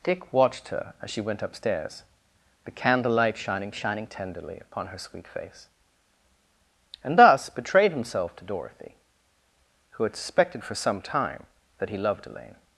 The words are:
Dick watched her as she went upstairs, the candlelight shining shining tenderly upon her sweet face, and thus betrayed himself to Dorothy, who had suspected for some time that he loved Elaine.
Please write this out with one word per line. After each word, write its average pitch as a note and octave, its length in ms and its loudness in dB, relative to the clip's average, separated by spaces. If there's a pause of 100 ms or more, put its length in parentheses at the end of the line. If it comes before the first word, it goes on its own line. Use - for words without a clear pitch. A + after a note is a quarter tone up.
Dick F3+ 300 -2
watched C3 360 4
her - 320 -6
as - 100 -10
she A2+ 100 -4
went G#2 220 -4
upstairs, - 600 -4 (640)
the - 60 -12
candlelight A#2 680 2
shining G2 380 -6
shining G#2+ 320 -4
tenderly F2 540 -10
upon F2+ 280 -10
her F#2 100 -14
sweet - 300 -14
face, - 400 -12 (1400)
and D3 140 2
thus G3+ 340 10
betrayed F#3+ 420 4
himself G#2+ 440 -4
to - 80 -20
Dorothy, F2 520 -10 (920)
who - 140 -2
had G#2+ 120 -2
suspected - 480 0
for - 100 -8
some G2+ 280 -2
time A#2 440 -4 (320)
that G2 120 -4
he G#2 80 -6
loved G2+ 280 -2
Elaine. - 300 -16 (220)